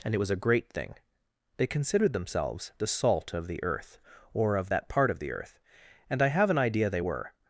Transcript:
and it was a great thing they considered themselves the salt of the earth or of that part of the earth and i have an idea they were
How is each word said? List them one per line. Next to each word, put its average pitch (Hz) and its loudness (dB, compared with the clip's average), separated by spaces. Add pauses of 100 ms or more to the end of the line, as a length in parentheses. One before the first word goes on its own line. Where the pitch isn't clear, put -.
and 110 -2
it 98 0
was 98 0
a 101 2
great 117 2
thing 62 -8 (600)
they 127 2
considered 156 0
themselves 87 -4
the 107 -2
salt - 2
of 85 -4
the - -6
earth - -4 (360)
or 107 2
of 95 -2
that 98 -2
part 135 4
of 85 -2
the 69 -6
earth - -12 (500)
and 131 -2
i 139 4
have 180 2
an 170 2
idea 110 2
they 92 0
were 82 -4 (160)